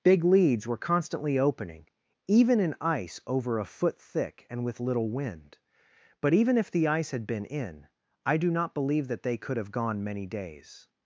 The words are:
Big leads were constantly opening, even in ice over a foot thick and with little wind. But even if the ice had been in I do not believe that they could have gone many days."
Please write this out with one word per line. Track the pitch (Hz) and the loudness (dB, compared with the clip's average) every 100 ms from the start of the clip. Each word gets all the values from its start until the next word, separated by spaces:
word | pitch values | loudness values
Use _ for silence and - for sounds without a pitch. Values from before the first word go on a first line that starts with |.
Big | 180 185 | 6 6
leads | 175 190 170 117 | 6 6 6 2
were | 113 117 | -2 -6
constantly | - 175 - - 151 135 | 0 -2 0 -4 -2 2
opening, | 139 - 90 80 - _ _ _ | 2 0 -10 -12 -20 _ _ _
even | - 220 240 233 | 2 4 6 4
in | 175 - | 2 -2
ice | 160 143 90 - - | -2 -2 -4 -10 -4
over | 131 120 113 | -2 0 -4
a | |
foot | 104 - 175 - | -4 -2 -2 -2
thick | - 165 92 - _ | -6 -4 -4 -8 _
and | 123 | -6
with | 120 117 | -6 -4
little | 123 120 113 | -2 0 -2
wind. | 123 139 80 73 - _ _ _ _ _ _ | -4 -6 -8 -16 -20 _ _ _ _ _ _
But | 143 | 2
even | 175 233 247 | 4 4 2
if | - | 0
the | 175 156 | 0 0
ice | 156 160 | 0 -2
had | 127 110 | -6 -4
been | 110 | -6
in | 101 147 107 76 73 _ _ _ | -4 -6 -6 -10 -20 _ _ _
I | 127 160 | -2 0
do | 175 | 2
not | 170 170 | 0 -2
believe | 151 139 151 131 | -2 0 0 -2
that | 117 | -4
they | 127 | -4
could | 120 - 120 | -4 -4 -4
have | 101 | -4
gone | 117 117 107 | -4 -2 -2
many | 104 101 95 | -4 -6 -6
days." | 104 90 76 - - _ _ | -8 -8 -14 -20 -20 _ _